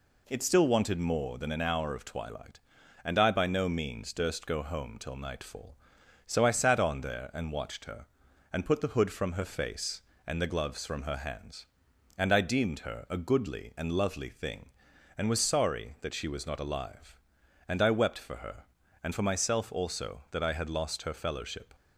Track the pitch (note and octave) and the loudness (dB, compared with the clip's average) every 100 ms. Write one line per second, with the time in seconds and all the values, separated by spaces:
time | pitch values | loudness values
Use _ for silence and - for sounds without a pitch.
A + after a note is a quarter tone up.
0 | _ _ - B2+ - F#3 D3+ A2+ G#2+ F2 | _ _ -8 -4 6 6 8 6 6 2
1 | E2+ D#2+ C2 B1 D2 D#2+ E2 E2 D#2 C2+ | 2 2 0 -4 -4 0 2 2 0 -4
2 | - - A1+ G#1+ - - _ - - - | -6 -8 -8 -10 -14 -20 _ -20 -20 -10
3 | E2 F2+ A2 G2 F2+ F#2 F#2 E2+ D2 A1+ | 0 6 6 6 2 2 2 0 -2 -6
4 | - - E2 - - D#2 C#2+ D#2+ B1+ A1+ | -10 -2 -2 -2 -4 -4 -2 -6 -6 -10
5 | - C2 C2+ B1+ - G1+ - - _ _ | -10 -8 -8 -10 -12 -14 -16 -20 _ _
6 | - - - - A#2+ A2+ B2+ B2 F2 C#2 | -20 -20 -2 4 4 6 4 6 4 2
7 | C2 A#1+ C2+ E2 E2 D2 C2+ - - - | -6 -6 -8 -6 -4 -4 -4 -10 -12 -14
8 | - _ _ _ _ F2+ F2+ D3+ D3+ B2+ | -16 _ _ _ _ -4 0 0 2 4
9 | G2 - F#2+ F2+ F2+ - B1+ - - - | 2 2 -2 -2 -4 -4 -4 -4 -8 -8
10 | _ _ - E2 F2 E2+ D2 C#2+ - D#2 | _ _ -6 -2 0 0 -2 -4 -6 -4
11 | C#2 C#2 C#2+ G#1+ - - - _ _ _ | -4 -4 -6 -8 -14 -18 -20 _ _ _
12 | _ - F#2+ G2+ F2 C3 A2 C#2+ - A1+ | _ -2 4 4 4 2 0 -2 -6 -8
13 | - F2+ E2+ C3 G2 A1+ G#1 - E2 F2 | -4 -6 2 2 2 -8 -8 -6 0 2
14 | G2 D2 B1+ - C#2+ G1+ - _ - - | 0 -2 -10 -6 -6 -6 -14 _ -20 -20
15 | - - G#2+ A2+ - D3+ G2+ B1 A1 - | -16 -2 0 2 2 4 2 0 -6 -8
16 | D2+ - D#2+ C#2+ D#2+ D2 D2 C#2 A1+ A1 | -8 -4 -4 -4 -4 -4 -2 -4 -6 -12
17 | - - _ _ _ _ - F2+ G#2+ A2+ | -20 -20 _ _ _ _ -4 2 4 6
18 | G#2+ - - B1+ G#1 - - _ _ _ | 4 2 -12 -10 -10 -12 -18 _ _ _
19 | E2+ - G2+ F#2 - A2+ G#2+ - F2+ - | -6 0 0 2 2 0 0 -2 -2 -4
20 | A1 G#1 - E2+ E2 D#2 D#2 D#2+ D#2 - | -8 -10 -8 -2 0 0 -2 -2 -2 -4
21 | D#2+ D#2 E2+ C#2+ - - - - _ | -6 -4 -4 -4 -8 -10 -14 -20 _